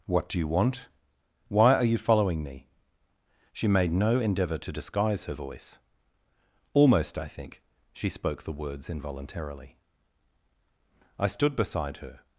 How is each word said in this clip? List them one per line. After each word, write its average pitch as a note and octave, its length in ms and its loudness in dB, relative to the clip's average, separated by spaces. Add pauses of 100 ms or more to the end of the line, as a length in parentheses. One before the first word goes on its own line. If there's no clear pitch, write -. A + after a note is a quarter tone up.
"What F2 240 0
do - 80 -2
you D#2+ 100 0
want? F#2+ 400 0 (600)
Why A2 280 6
are B2 100 0
you A2+ 120 2
following G2+ 460 2
me?" C2+ 240 -10 (840)
She - 140 -2
made F#2+ 240 4
no G#2+ 280 2
endeavour F#2 380 0
to - 140 -8
disguise G2+ 540 -2
her D#2+ 80 -6
voice. C#2 460 -10 (960)
Almost, A#2+ 440 6
I D2+ 80 -6
think, - 360 -14 (300)
she - 160 -6
spoke - 360 -4
the F2 80 -6
words C#2+ 360 -8
involuntarily. C#2+ 880 -8 (1400)
I F#2+ 80 0
stood C#3+ 300 0
beside D2+ 420 -2
her. C2+ 220 -16 (200)